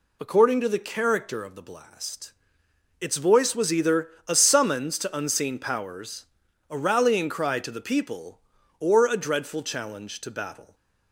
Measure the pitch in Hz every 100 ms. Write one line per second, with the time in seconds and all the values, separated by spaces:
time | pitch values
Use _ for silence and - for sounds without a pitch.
0 | _ _ - 190 233 254 240 202 - 220
1 | 233 214 - 120 98 95 87 82 - -
2 | - - - _ _ _ _ _ _ _
3 | 170 147 160 226 262 233 185 165 160 165
4 | 160 - - 170 - 285 247 131 147 -
5 | 190 147 147 - 139 123 - 120 98 90
6 | 113 - _ _ _ _ _ 151 160 226
7 | 247 208 160 - 151 127 127 113 - 277
8 | - 95 82 - _ _ _ _ 160 214
9 | 233 226 147 147 139 156 143 131 110 101
10 | 104 - 123 113 98 82 - _ _ _
11 | _